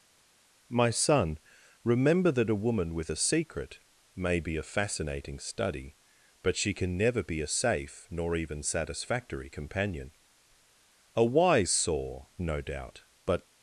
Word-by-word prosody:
"My 120 -1 +4
son, 115 - +4 0.5
remember 150 +9 +5
that 115 -3 +2
a 105 -2 0
woman 110 -9 0
with 80 -1 -5
a 80 - -4
secret 160 - 0 0.4
may 90 -2 0
be 80 0 -5
a 75 - -3
fascinating 70 -9 -4
study, 65 +1 -5 0.5
but - - +1
she 100 - +2
can 90 -1 -3
never 115 +3 +2
be 80 -2 -5
a 75 - -3
safe, 70 -1 0
nor 85 0 -2
even 75 -2 -6
satisfactory, 70 -1 -3
companion." 75 -1 -5 1.0
A 115 - +6
wise 140 - +5
saw, 65 -1 +1
no 80 -5 -3
doubt, 65 -2 -10 0.2
but - - -1
85 Hz, 135 wpm, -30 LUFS, 75-115 Hz, 1.0 s, A